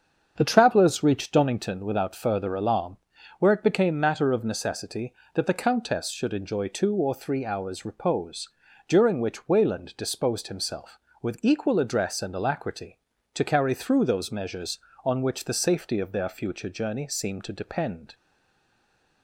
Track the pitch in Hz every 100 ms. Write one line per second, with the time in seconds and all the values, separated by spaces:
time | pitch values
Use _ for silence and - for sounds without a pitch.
0 | _ _ _ - 151 - 240 214 180 -
1 | 151 135 - 156 139 117 - 92 101 104
2 | 95 - 123 104 98 95 107 107 87 101
3 | _ _ - - 185 - 214 - 185 151
4 | 151 151 139 123 110 104 107 - 104 107
5 | 123 _ _ - 160 180 247 247 226 87
6 | - - 117 104 98 104 101 - 202 208
7 | 139 127 - 135 117 101 95 92 110 -
8 | 180 123 85 - - _ _ - _ 170
9 | 233 151 113 - - 196 180 87 90 -
10 | 107 - 135 113 - 95 - 131 - -
11 | _ _ 117 117 226 302 - 202 123 113
12 | 90 - 95 92 117 151 107 - 85 _
13 | _ _ _ - 143 147 135 127 - 269
14 | 165 98 90 107 95 92 85 - _ -
15 | 131 127 131 - - 117 - 175 - 107
16 | 92 101 92 - 104 - 101 - 110 113
17 | 147 - 101 95 - 101 - - 151 82
18 | 78 - _ _ _ _ _ _ _ _
19 | _ _